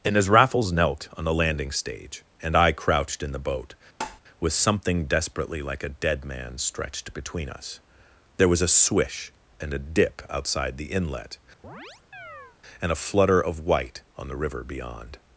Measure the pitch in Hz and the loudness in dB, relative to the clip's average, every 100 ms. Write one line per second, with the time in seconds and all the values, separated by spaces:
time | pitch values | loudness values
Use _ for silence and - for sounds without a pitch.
0 | 107 104 95 113 127 120 101 85 82 69 | 4 4 8 8 8 4 2 4 2 2
1 | - - 80 80 80 76 69 - 67 52 | -10 -4 0 2 2 0 -4 -6 -6 -12
2 | - - _ _ 82 82 85 80 - 78 | -14 -18 _ _ 2 6 4 4 0 0
3 | 71 - 71 67 69 65 - - - _ | 0 -6 -6 -6 -4 -6 -8 -20 -20 _
4 | - - - _ 80 - - 104 - 87 | -10 -10 -20 _ -2 2 2 2 0 -2
5 | 73 80 - - 67 80 69 69 73 69 | 0 0 -2 -6 -6 -6 -6 -8 -8 -4
6 | 80 71 69 64 62 64 - - 73 - | -2 -2 -6 -10 -10 -6 -6 -6 -8 -10
7 | - - 69 87 67 - - - _ _ | -12 -12 -10 -8 -8 -10 -14 -16 _ _
8 | - _ _ - 92 85 87 - - 98 | -20 _ _ 4 6 6 4 4 4 2
9 | - - - _ _ _ 76 69 69 80 | 0 -6 -14 _ _ _ -8 -6 -2 2
10 | 90 - - 71 69 - 67 65 73 95 | 2 0 -8 -6 -4 -4 -4 -6 -4 -4
11 | 82 64 - - _ - - - 339 - | -2 -6 -10 -18 _ -20 -18 -18 -18 -20
12 | _ 831 659 571 508 _ - - 85 80 | _ -18 -16 -18 -20 _ -20 -8 -4 -4
13 | - 101 95 92 82 80 80 76 65 - | 0 4 6 6 2 -4 0 0 0 -12
14 | _ - 67 65 73 67 60 64 62 57 | _ -14 -10 -4 -4 -6 -8 -10 -10 -12
15 | 58 62 _ | -16 -18 _